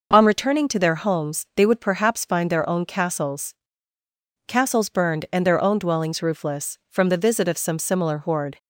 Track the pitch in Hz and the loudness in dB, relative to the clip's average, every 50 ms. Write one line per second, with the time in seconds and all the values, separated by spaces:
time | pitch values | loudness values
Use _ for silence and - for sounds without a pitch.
0 | _ _ 202 214 220 214 202 - - 262 285 302 294 269 - 202 180 165 160 160 | _ _ 6 6 8 6 4 2 0 -2 0 0 0 -2 0 2 2 2 0 0
1 | - 214 185 165 151 151 156 - - _ _ - 202 214 233 226 - 208 185 180 | 0 -2 0 0 -2 -4 -6 -8 -12 _ _ 2 4 4 4 2 0 -4 -2 2
2 | 214 226 226 - - _ 185 175 175 170 175 160 151 - 170 175 175 - - 202 | 0 0 0 -2 -4 _ 0 0 0 2 0 0 0 0 -2 -2 -4 -4 -4 -4
3 | 180 180 - - 156 143 139 147 - - _ _ _ _ _ _ _ _ _ _ | -4 -4 -2 -4 -4 -4 -4 -8 -10 -14 _ _ _ _ _ _ _ _ _ _
4 | _ _ _ _ _ _ _ _ _ - - 247 262 262 - 226 208 - _ - | _ _ _ _ _ _ _ _ _ -4 0 0 0 2 0 -2 -2 0 _ -2
5 | 180 170 160 156 156 - - 180 180 180 170 - - 196 208 208 180 175 165 160 | 0 0 -2 -4 -6 -4 -2 0 2 2 2 2 2 0 0 0 0 -2 -2 -2
6 | 160 160 160 - 170 165 160 - - 151 143 147 - - - _ _ _ - - | -2 -4 -4 -4 -4 -4 -4 -4 -6 -6 -6 -6 -8 -10 -12 _ _ _ -2 0
7 | 185 185 180 170 180 226 226 - 185 175 165 - - - 165 160 - - 190 185 | 2 2 2 2 2 0 2 2 -2 -2 -2 -4 -4 -4 -4 -4 -2 -2 -2 0
8 | 175 160 151 151 - 175 160 151 147 143 131 _ _ | 0 -2 -4 -4 -4 -4 -4 -2 -4 -6 -10 _ _